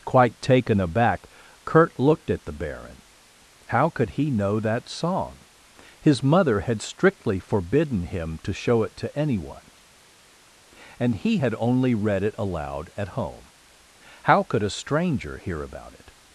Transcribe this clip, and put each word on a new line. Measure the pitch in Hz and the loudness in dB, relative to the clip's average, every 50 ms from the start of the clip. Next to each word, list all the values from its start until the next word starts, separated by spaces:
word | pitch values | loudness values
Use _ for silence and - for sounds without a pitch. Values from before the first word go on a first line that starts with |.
| - | -6
Quite | - - 127 123 120 - _ | 4 4 4 4 4 2 _
taken | - - 127 127 123 - 110 98 | 2 4 4 4 4 2 2 2
aback, | 92 85 80 113 117 110 90 - - - - - - - - - - | 2 2 2 2 2 2 2 -2 -8 -20 -20 -20 -20 -20 -20 -16 -12
Kurt | - - 160 165 165 - - | 2 4 4 4 4 0 0
looked | 120 147 160 - - - | 2 2 2 2 0 -4
at | 95 - - | -4 -4 -4
the | - 73 | -12 -10
Baron. | 76 85 73 65 62 - 67 - - - - - - - _ _ _ - _ _ _ - | -8 -8 -8 -10 -12 -16 -18 -20 -20 -20 -20 -20 -20 -20 _ _ _ -20 _ _ _ -10
How | - - 117 143 170 | -2 0 0 0 0
could | - - 123 - | 0 -2 -2 -2
he | - - 143 156 | 0 -2 -2 0
know | 131 104 101 98 104 110 | 0 0 0 0 -2 0
that | 107 110 110 120 - - | -2 -2 -2 -4 -6 -10
song? | - - - 170 190 165 90 - - - - _ _ - - - - - - - - - | -8 -6 -4 -4 -4 -4 -6 -8 -12 -20 -20 _ _ -20 -20 -20 -20 -20 -20 -20 -20 0
His | - 156 143 117 131 | 2 2 2 4 4
mother | 135 156 190 190 139 107 98 | 4 4 4 4 4 2 0
had | - - 120 104 | 0 -2 -4 -4
strictly | - - - - - 196 - - - 123 98 | -6 -12 -4 2 2 2 2 2 -4 -2 -2
forbidden | 92 - - 110 104 87 85 113 147 170 147 127 92 85 | -2 -2 -2 -2 -2 0 2 2 0 2 2 -2 -4 -4
him | 80 - 90 82 80 80 80 - | -4 -6 -6 -6 -6 -8 -8 -6
to | - | -8
show | 95 - - 127 120 113 107 | -8 -4 0 2 2 2 2
it | - - | -2 -6
to | - - 107 - | -10 -10 -6 -4
anyone, | 139 151 151 123 95 76 67 - - - - - - - - _ _ - - _ _ _ - _ - _ - _ _ - - - - - - - - | -4 -2 -2 -2 -4 -4 -8 -14 -16 -20 -20 -20 -20 -20 -20 _ _ -20 -20 _ _ _ -20 _ -20 _ -20 _ _ -20 -20 -20 -20 -20 -20 -6 -2
and | 123 123 117 | 0 0 0
he | 92 - 220 233 | 0 0 0 2
had | 185 131 120 107 | 2 2 0 0
only | - 110 120 123 127 131 127 120 | 0 0 2 2 2 2 2 2
read | 104 101 107 101 95 98 | 2 2 0 0 0 0
it | 107 - | -2 -2
aloud | - 104 98 90 80 73 69 69 71 82 - - | -2 -4 -4 -4 -4 -6 -6 -8 -8 -10 -10 -8
at | - 101 92 | -10 -10 -6
home. | - 139 101 69 62 58 - - _ _ - - - _ _ _ _ - - - - - - | -6 -6 -6 -6 -8 -14 -20 -20 _ _ -20 -20 -20 _ _ _ _ -20 -20 -20 -20 -4 2
How | - 151 196 196 | 4 4 4 4
could | - - 113 104 | 0 -2 -2 0
a | 98 | -2
stranger | - - - - 143 156 175 185 143 90 - 73 65 | -4 -8 -6 -2 -2 0 0 0 -2 -2 -4 -8 -12
hear | 65 - 95 87 76 71 | -10 -8 -8 -6 -6 -8
about | 65 65 67 58 57 - | -10 -12 -16 -16 -18 -20
it? | - - - - - - - | -20 -20 -20 -20 -20 -20 -20